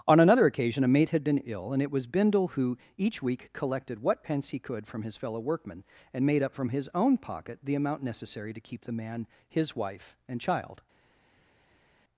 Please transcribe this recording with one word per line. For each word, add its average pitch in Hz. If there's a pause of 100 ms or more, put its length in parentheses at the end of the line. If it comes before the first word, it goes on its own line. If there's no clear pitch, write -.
On 156
another 196
occasion 127
a 131
mate 143
had 160
been 143
ill, 104
and 135
it 139
was 135
Bindle 190
who 123 (200)
each 208
week 127
collected 131
what 151
pence 143
he 135
could 107
from 113
his 110
fellow 113
workmen 113 (300)
and 131
made 147
up 135
from 127
his 139
own 233
pocket 101
the 139
amount 143
necessary 110
to 113
keep -
the 123
man, 113 (220)
his 160
wife, 98 (120)
and 123
child. - (1400)